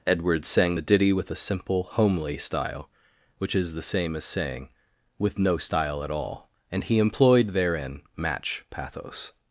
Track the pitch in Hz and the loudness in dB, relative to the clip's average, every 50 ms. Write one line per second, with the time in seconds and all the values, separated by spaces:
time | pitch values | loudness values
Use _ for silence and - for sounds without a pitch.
0 | _ 87 92 82 82 90 82 78 76 - - 107 90 87 87 82 78 - 104 95 | _ 0 0 2 2 0 0 2 2 2 4 4 4 2 0 -2 2 4 4 4
1 | 98 98 98 92 87 - 85 - - - 101 90 - - 95 92 90 - - - | 6 4 2 0 -2 -4 -4 -2 -2 -2 -2 -4 -2 -2 -2 -2 -2 -2 0 2
2 | 107 101 95 85 78 73 73 - - - - 76 69 - - 69 - _ _ _ | 4 4 2 0 -2 -4 -4 -4 -4 -4 -2 -4 -4 -4 -8 -10 -14 _ _ _
3 | _ _ _ _ _ _ _ _ 95 - - 95 90 85 78 80 - - - 95 | _ _ _ _ _ _ _ _ -6 -2 0 0 0 0 -4 -2 -2 0 0 0
4 | 87 82 80 78 - - - 98 82 69 64 - 71 - _ _ _ _ _ _ | 0 -2 -2 -2 -2 -2 0 0 -2 -4 -6 -8 -12 -14 _ _ _ _ _ _
5 | _ _ _ _ 104 104 - - 98 95 87 80 - - - 80 78 76 73 73 | _ _ _ _ -2 -2 0 2 2 2 2 2 0 0 0 0 0 -2 -4 -4
6 | 73 71 76 76 71 - - - - _ _ _ _ _ - 98 87 - 117 110 | -4 -4 -4 -4 -4 -6 -8 -12 -16 _ _ _ _ _ -6 -6 -2 2 2 2
7 | 107 107 - - 139 127 127 123 117 101 92 95 90 87 85 78 69 67 69 76 | 2 2 4 4 6 6 8 6 4 2 0 0 0 0 -2 -2 -6 -8 -10 -12
8 | _ _ _ - 82 82 76 - - - - - _ _ - - 71 - - - | _ _ _ -4 -2 -2 -2 -4 -6 -8 -10 -10 _ _ -10 -10 -10 -10 -10 -14
9 | - - - - - - _ _ _ _ | -14 -10 -10 -10 -10 -10 _ _ _ _